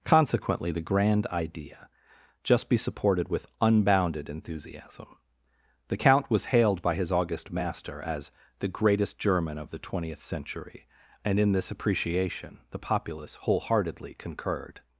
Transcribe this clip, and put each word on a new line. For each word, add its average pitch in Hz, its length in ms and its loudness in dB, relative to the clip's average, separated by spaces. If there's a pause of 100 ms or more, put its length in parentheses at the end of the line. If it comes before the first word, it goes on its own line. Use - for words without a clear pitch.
Consequently 98 680 2
the 82 100 -4
Grand 101 460 2
Idea 80 600 -8 (540)
just - 260 2
be 123 80 4
supported 95 520 0
with 87 180 -4 (140)
unbounded 95 640 4
enthusiasm. 78 920 -12 (720)
The 104 80 -2
Count 135 360 4
was 107 160 2
hailed 110 340 4
by 85 140 0
his 87 160 -2
august 87 400 -2
master 76 540 -6
as 76 280 -6 (280)
"The 101 80 -2
greatest 101 500 2
German 85 400 0
of 76 120 -10
the 80 80 -10
twentieth 82 420 -6
century," - 680 -10 (380)
and 101 160 2
in 104 120 4
this 95 180 0
appreciation 92 920 -2 (120)
the - 60 -10
populace 78 580 -4
wholeheartedly 87 800 0
concurred. - 680 -6 (180)